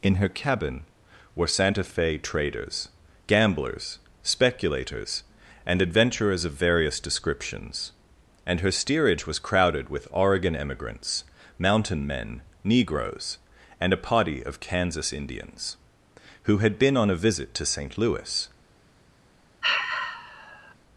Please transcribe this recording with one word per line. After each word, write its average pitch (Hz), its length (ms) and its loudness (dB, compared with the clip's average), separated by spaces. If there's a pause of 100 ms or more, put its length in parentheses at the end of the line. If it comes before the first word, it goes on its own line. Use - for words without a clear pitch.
In 98 120 4
her 95 140 2
cabin 80 520 -2 (540)
were 85 100 2
Santa 98 380 2
Fe 80 340 0
traders, 73 720 -4 (380)
gamblers, 101 720 0 (240)
speculators, 71 960 0 (420)
and 90 160 0
adventurers 98 640 2
of 82 100 -4
various 82 460 2
descriptions, - 920 -6 (520)
and 87 180 -2
her 98 100 2
steerage 131 560 0
was 78 100 -6
crowded 87 520 2
with 71 200 -6
Oregon 92 460 2
emigrants, 67 680 -6 (340)
"mountain 92 480 2
men," 58 340 -6 (240)
negroes, 82 720 0 (420)
and 90 140 2
a 95 60 4
party 85 440 0
of - 180 -10
Kansas 87 520 -2
Indians, - 640 -10 (680)
who 104 140 4
had 104 200 2
been 139 180 4
on 107 140 4
a 87 120 0
visit 87 340 0
to 73 100 -4
Saint 69 320 -6
Louis. - 500 -2 (2500)